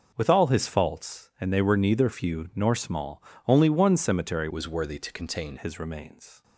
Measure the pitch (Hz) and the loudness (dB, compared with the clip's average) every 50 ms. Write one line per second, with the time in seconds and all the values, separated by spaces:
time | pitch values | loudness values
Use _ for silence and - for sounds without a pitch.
0 | _ _ _ - 113 - 160 196 175 127 135 110 - - - 101 90 78 78 - | _ _ _ -2 2 4 6 4 6 4 2 0 0 0 0 2 2 2 -2 -8
1 | - - - - - _ _ _ 101 95 95 98 98 98 104 101 98 98 110 117 | -14 -16 -16 -16 -20 _ _ _ -4 0 2 2 4 4 4 4 4 2 4 2
2 | 135 113 - - - 87 82 80 80 85 - 92 104 113 120 - - - 85 76 | 2 0 0 -4 -4 -4 -4 -4 -8 -8 -4 0 0 0 0 0 -4 -6 -6 -6
3 | 71 71 73 _ _ - - - _ - 127 143 160 156 151 156 190 202 185 165 | -6 -8 -12 _ _ -20 -20 -8 _ 4 6 6 6 4 4 4 4 4 2 2
4 | - - 98 87 82 - 90 80 78 78 78 80 80 85 80 82 80 73 76 73 | 2 0 0 0 -2 -4 -4 -4 -4 -4 -6 -6 -8 -6 -4 -4 -4 -4 -6 -10
5 | - - _ - 85 80 - 90 80 73 71 - - 85 80 - 82 80 80 73 | -12 -14 _ -10 -10 -8 -8 -8 -8 -8 -12 -8 -8 -8 -8 -6 -8 -8 -8 -10
6 | 76 - - _ - - - - _ _ _ | -12 -14 -18 _ -20 -20 -20 -20 _ _ _